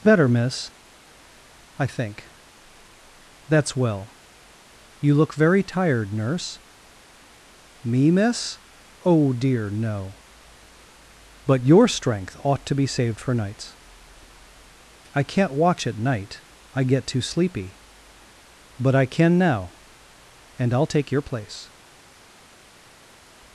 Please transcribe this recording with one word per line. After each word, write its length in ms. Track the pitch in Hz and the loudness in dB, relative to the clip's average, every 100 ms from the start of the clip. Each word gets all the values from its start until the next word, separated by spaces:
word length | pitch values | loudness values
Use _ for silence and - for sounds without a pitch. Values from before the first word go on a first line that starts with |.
"Better, 240 | 208 214 131 | 6 6 6
miss, 440 | 120 123 - - - - - - - - - - - - - | 4 0 -4 -12 -18 -20 -20 -20 -20 -20 -20 -20 -20 -20 -6
I 80 | |
think." 460 | 135 - 110 104 - - - - - - - - - - - - - | -6 -4 -8 -10 -20 -20 -20 -20 -20 -20 -20 -20 -20 -20 -20 -20 0
"That's 280 | 151 - | 0 0
well. 420 | 131 123 101 101 - - - - - - - - - | -2 -2 -4 -10 -20 -20 -20 -20 -20 -20 -20 -20 -4
You 140 | 143 | 2
look 220 | 143 156 | 2 2
very 260 | 143 156 196 | 2 2 2
tired, 500 | 185 185 185 120 104 | 0 -2 0 0 -2
nurse." 480 | 107 107 175 - - - - - - - - - - - - - - | -4 -4 -4 -8 -14 -20 -20 -20 -20 -20 -20 -20 -20 -20 -20 -20 -12
"Me, 260 | 120 123 147 | -4 2 4
miss? 480 | 180 226 233 - - - - - - | 4 0 -2 -8 -14 -20 -20 -20 -6
Oh, 260 | 185 160 143 | 2 4 2
dear, 380 | 123 131 123 104 | 0 0 0 -2
no." 480 | 104 113 104 95 95 - - - - - - - - - - - - - | -4 -4 -6 -10 -16 -20 -20 -20 -20 -20 -20 -20 -20 -20 -20 -20 -8 0
"But 180 | 131 | 2
your 240 | 123 175 240 | 6 6 6
strength 480 | - - 104 90 - | 2 -4 -4 -8 -6
ought 200 | 143 139 - | -2 -2 -2
to 100 | 139 | -2
be 100 | 139 | -2
saved 320 | - 117 107 | -2 -4 -4
for 160 | - | -4
nights. 420 | 123 101 107 - - - - - - - - - - - - - - - | -4 -4 -10 -20 -20 -20 -20 -20 -20 -20 -20 -20 -20 -20 -20 -20 -20 -6
I 100 | 143 | -4
can't 280 | 139 190 190 | -2 0 0
watch 320 | 135 170 170 | 2 0 0
at 140 | 123 107 | -4 -4
night 440 | 123 117 98 - - - - | -2 -2 -6 -16 -20 -20 -8
I 100 | 135 | -4
get 220 | 131 135 - | 0 0 -2
too 160 | 127 | -6
sleepy; 580 | - - 180 117 95 - - - - - - - - - - - | -4 -2 -2 -4 -12 -16 -20 -20 -20 -20 -20 -20 -20 -20 -20 -4
but 160 | 127 | 0
I 120 | 131 131 | 2 0
can 320 | - 165 175 | 2 2 4
now, 400 | 185 113 92 - - - - - - - - - | 2 0 -6 -16 -20 -20 -20 -20 -20 -20 -20 -4
and 160 | 123 | -2
I'll 180 | 123 156 | 0 0
take 180 | 156 139 | -2 -2
your 120 | 135 | -4
place." 480 | - 117 104 - - - - - - - - - - - - - - - - - - - - | -4 -12 -12 -18 -20 -20 -20 -20 -20 -20 -20 -20 -20 -20 -20 -20 -20 -20 -20 -20 -20 -20 -20